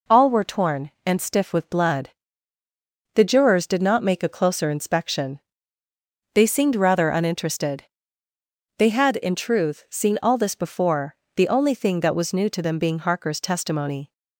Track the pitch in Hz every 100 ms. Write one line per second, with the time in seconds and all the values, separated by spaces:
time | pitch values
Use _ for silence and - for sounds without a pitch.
0 | _ 226 269 233 - - 175 139 139 _
1 | - 180 - 202 190 170 - 175 170 139
2 | 135 _ _ _ _ _ _ _ _ _
3 | _ - 202 254 277 185 - 185 190 233
4 | 190 180 170 - 185 185 156 147 - 170
5 | - - 135 143 _ _ _ _ _ _
6 | _ _ _ 208 220 - 285 226 185 185
7 | 160 165 165 170 160 - 147 139 _ _
8 | _ _ _ _ _ _ _ - 220 220
9 | 277 214 180 180 - 226 156 147 _ -
10 | 208 208 220 254 208 - 170 - 180 151
11 | 143 _ _ - 185 247 285 254 208 175
12 | 160 156 170 185 208 - 165 160 165 160
13 | 175 175 156 151 - 180 - 156 143 139
14 | 143 _ _